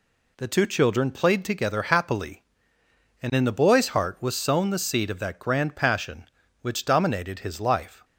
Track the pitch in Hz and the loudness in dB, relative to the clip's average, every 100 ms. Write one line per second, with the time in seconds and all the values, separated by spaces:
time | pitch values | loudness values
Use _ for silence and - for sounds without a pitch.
0 | _ _ _ _ 127 - 202 - 127 110 | _ _ _ _ -2 0 0 4 4 4
1 | 131 - 175 202 185 196 107 104 - 170 | -2 2 2 2 -2 -4 -2 -2 0 0
2 | - 110 80 - _ _ _ _ _ _ | 0 -4 -4 -14 _ _ _ _ _ _
3 | _ _ 123 131 123 110 165 254 - 110 | _ _ -2 2 2 4 4 4 2 -2
4 | 90 - 127 - - 151 196 196 - 120 | -2 -4 -6 -4 0 0 0 -2 -2 -2
5 | 104 92 98 85 - 131 151 - 135 107 | -2 -4 -8 -6 -2 0 0 0 0 0
6 | - 78 - _ _ _ 120 - - 139 | -4 -12 -18 _ _ _ -6 -6 2 2
7 | 185 98 90 95 98 82 110 107 - - | 2 -2 -6 -8 -10 -4 0 0 -4 -20
8 | _ | _